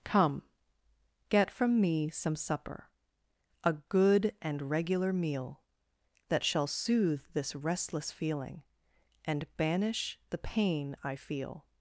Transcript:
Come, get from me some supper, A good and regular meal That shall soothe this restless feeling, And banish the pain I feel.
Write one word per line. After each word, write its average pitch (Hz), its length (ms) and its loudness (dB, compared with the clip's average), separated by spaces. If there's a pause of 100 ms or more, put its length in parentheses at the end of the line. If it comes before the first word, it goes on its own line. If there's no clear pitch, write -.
Come, 151 400 2 (840)
get 202 200 4
from 240 320 2
me 160 280 2
some 156 260 -2
supper, - 540 -6 (720)
A 165 100 2
good 196 680 4
and 143 280 -6
regular 180 420 0
meal 143 500 -2 (680)
That 165 140 2
shall 143 240 0
soothe 185 560 0 (100)
this - 220 -2
restless 151 560 -4
feeling, 151 520 -4 (600)
And 151 200 -2 (120)
banish 185 600 -2 (100)
the 170 80 -4
pain 156 640 -2
I 139 120 -6
feel. 135 540 -8 (140)